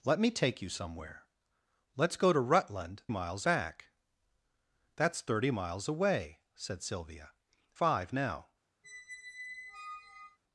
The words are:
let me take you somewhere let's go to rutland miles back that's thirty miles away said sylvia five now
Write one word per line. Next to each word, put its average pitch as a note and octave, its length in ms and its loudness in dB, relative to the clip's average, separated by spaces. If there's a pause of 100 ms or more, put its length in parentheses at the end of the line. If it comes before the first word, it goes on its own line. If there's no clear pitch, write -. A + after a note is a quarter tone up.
let D3+ 160 4
me A3+ 120 6
take C3+ 300 2
you F#2+ 80 -6
somewhere E2 580 -8 (680)
let's D#3+ 180 2
go F#3 180 6
to D3+ 60 6
rutland G#2 680 2
miles F#2+ 360 -2
back B2 500 -2 (1040)
that's D#3+ 240 0
thirty A#2+ 300 2
miles F#2+ 360 -4
away D3+ 520 0 (140)
said - 300 -8
sylvia D#2+ 480 -8 (440)
five B2 380 0
now B2+ 380 -4 (2000)